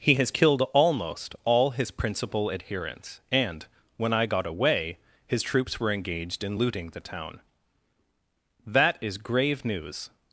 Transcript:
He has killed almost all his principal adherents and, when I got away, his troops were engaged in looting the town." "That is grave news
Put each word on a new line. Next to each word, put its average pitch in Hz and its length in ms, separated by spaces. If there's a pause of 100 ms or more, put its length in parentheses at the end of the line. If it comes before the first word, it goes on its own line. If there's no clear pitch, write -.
He 147 140
has 127 160
killed 143 320 (100)
almost 139 640 (100)
all 120 240
his 123 220
principal 104 600
adherents 90 720 (100)
and, 104 360 (300)
when 113 160
I 113 120
got 95 220
away, 85 500 (300)
his 120 160
troops - 360
were 113 120
engaged 87 520
in 101 160
looting 104 340
the 82 100
town." 80 400 (1200)
"That 139 380
is 101 180
grave 131 460
news 82 460 (220)